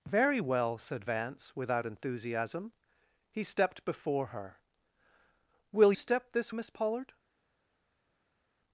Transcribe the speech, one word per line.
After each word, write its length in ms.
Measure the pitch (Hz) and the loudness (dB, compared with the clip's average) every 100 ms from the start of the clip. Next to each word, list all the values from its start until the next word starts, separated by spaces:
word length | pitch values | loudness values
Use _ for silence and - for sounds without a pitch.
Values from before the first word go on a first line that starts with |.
"Very 360 | - 202 277 269 | 0 2 4 2
well," 380 | 139 123 117 117 | 0 2 2 -2
said 260 | - 127 | -8 -8
Vance, 500 | 113 110 117 143 - | -2 -2 -2 -8 -12
without 320 | - 127 120 113 | -8 -2 -2 -2
enthusiasm. 840 | 107 131 123 117 113 113 165 214 _ _ _ _ _ _ | -6 -6 -6 -4 -2 -2 -6 -10 _ _ _ _ _ _
He 120 | 214 | -6
stepped 400 | 208 - 190 - | -4 0 0 0
before 440 | - - 160 139 127 | -8 -4 -2 -2 -2
her. 300 | 117 95 - _ _ _ _ _ _ _ _ _ _ _ | -6 -10 -16 _ _ _ _ _ _ _ _ _ _ _
"Will 200 | 202 202 | 8 8
step 380 | 196 - 240 - | 8 0 -2 0
this 200 | 240 220 | -4 -4
Miss 180 | 226 - | -8 -10
Pollard?" 420 | - 220 233 262 _ _ _ _ _ _ _ _ _ _ _ _ _ _ _ _ | -4 -2 -2 -8 _ _ _ _ _ _ _ _ _ _ _ _ _ _ _ _